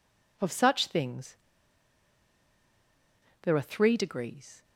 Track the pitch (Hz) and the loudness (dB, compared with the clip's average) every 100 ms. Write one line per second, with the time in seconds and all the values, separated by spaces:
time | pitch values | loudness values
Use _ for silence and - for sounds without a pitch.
0 | _ _ _ _ 190 - 254 277 - 175 | _ _ _ _ -4 2 2 2 -2 -2
1 | 127 123 - - _ _ _ _ _ _ | -2 -8 -14 -20 _ _ _ _ _ _
2 | _ _ _ _ _ _ _ _ _ _ | _ _ _ _ _ _ _ _ _ _
3 | _ _ _ _ 185 151 - - 214 233 | _ _ _ _ 0 0 0 2 4 4
4 | 185 131 120 143 - - _ | -2 -4 -8 -12 -20 -20 _